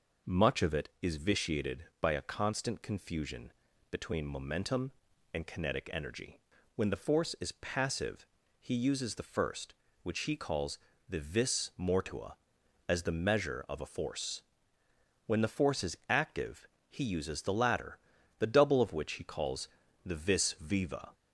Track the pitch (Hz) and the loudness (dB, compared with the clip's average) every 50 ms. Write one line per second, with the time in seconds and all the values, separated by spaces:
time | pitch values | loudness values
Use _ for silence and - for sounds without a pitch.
0 | _ _ _ _ _ - 92 90 104 123 - - 98 82 78 73 - - _ _ | _ _ _ _ _ 0 4 6 6 6 6 4 2 2 2 0 -2 -4 _ _
1 | - 90 80 73 73 98 101 - - - 80 71 67 67 64 64 85 - _ _ | -2 -2 -2 0 0 2 2 2 2 0 0 0 0 -2 -6 -6 -10 -18 _ _
2 | - 80 76 71 - - - - 107 107 107 - - 120 104 - - - 107 92 | 0 2 2 0 -2 -6 -4 0 0 0 0 -2 -2 -4 -4 -4 -4 -4 -4 -4
3 | - - 87 80 76 69 67 60 - - _ _ _ _ _ _ _ _ - - | -4 -4 -4 -4 -2 -4 -8 -10 -12 -14 _ _ _ _ _ _ _ _ -8 -8
4 | - - 87 80 73 71 69 67 67 69 78 87 95 - 135 127 127 139 - _ | -4 -4 -2 -2 -2 -4 -6 -6 -4 -2 -2 -2 -2 0 -2 -2 -2 -4 -8 _
5 | _ _ _ _ _ _ - 85 82 - - 92 82 71 67 69 - - - 80 | _ _ _ _ _ _ -6 -6 -6 -6 -6 -4 -2 -2 -2 -2 -4 -4 -6 -6
6 | 73 65 - - 50 50 - - _ _ _ _ _ _ _ - 110 104 92 - | -6 -6 -8 -10 -14 -14 -16 -20 _ _ _ _ _ _ _ 0 0 0 0 0
7 | - - 147 156 170 - - _ 92 - - _ - - - 135 131 135 - - | 2 2 2 2 2 -2 -6 _ -8 -8 -8 _ -12 -4 -2 -2 0 0 -2 -4
8 | 71 55 50 - - _ _ _ _ _ _ _ _ - 127 120 120 139 139 131 | -4 -6 -6 -10 -18 _ _ _ _ _ _ _ _ -4 -2 0 2 2 2 0
9 | 131 107 - - - - - 107 87 55 - - - - - _ _ _ _ _ | -2 -4 -6 -8 -10 -4 0 0 0 0 -2 -8 -12 -14 -16 _ _ _ _ _
10 | _ 90 85 - - - 151 - - - 82 73 71 73 - - - _ _ _ | _ -4 -4 -2 -2 -2 -4 -4 -2 0 0 0 0 -2 -4 -10 -14 _ _ _
11 | _ - 95 82 71 76 85 113 127 135 - - - - _ - 90 90 92 95 | _ -4 -4 -4 -4 0 2 2 2 2 0 -2 -2 -4 _ -2 2 2 2 2
12 | - - - 57 53 50 - _ _ _ _ _ _ _ _ _ _ - 90 87 | 2 -2 -8 -8 -10 -10 -14 _ _ _ _ _ _ _ _ _ _ 0 0 2
13 | 87 92 85 82 87 101 107 107 90 80 60 64 65 - 73 65 69 - - - | 2 -2 0 2 2 2 2 2 0 -2 -6 -6 -6 -8 -8 -8 -8 -8 -4 -4
14 | 78 65 - - - - - - _ _ _ _ _ _ _ _ _ _ _ _ | -4 -4 -4 -6 -6 -6 -8 -10 _ _ _ _ _ _ _ _ _ _ _ _
15 | _ _ _ _ _ - 110 110 110 110 - - 147 139 135 - - 85 - - | _ _ _ _ _ 0 4 4 4 2 4 4 4 4 4 2 -2 -4 -4 -6
16 | _ - 117 139 156 - _ - 60 57 - - - _ _ _ _ _ - - | _ 2 2 2 2 0 _ -4 -4 -4 -8 -14 -20 _ _ _ _ _ -6 -4
17 | 143 113 90 80 73 76 76 - - - 98 110 120 120 110 - 58 - - _ | -2 0 0 -2 -2 -4 -6 -2 -2 0 2 2 2 2 2 0 -2 -8 -14 _
18 | _ _ _ _ _ _ _ _ 110 110 113 143 147 139 143 127 117 - - 78 | _ _ _ _ _ _ _ _ -2 6 8 6 8 8 6 4 4 4 2 -4
19 | 73 - - - - - - - 76 67 65 67 - - _ _ _ _ _ _ | -4 -4 -6 -10 -10 -8 -4 -2 -2 -2 -2 -4 -8 -12 _ _ _ _ _ _
20 | _ 92 87 76 80 98 95 87 - - - - 80 76 101 95 92 73 - - | _ -6 -6 -2 4 4 4 4 4 0 0 -4 -2 0 2 2 2 0 -4 -8
21 | - - - _ _ _ | -10 -14 -18 _ _ _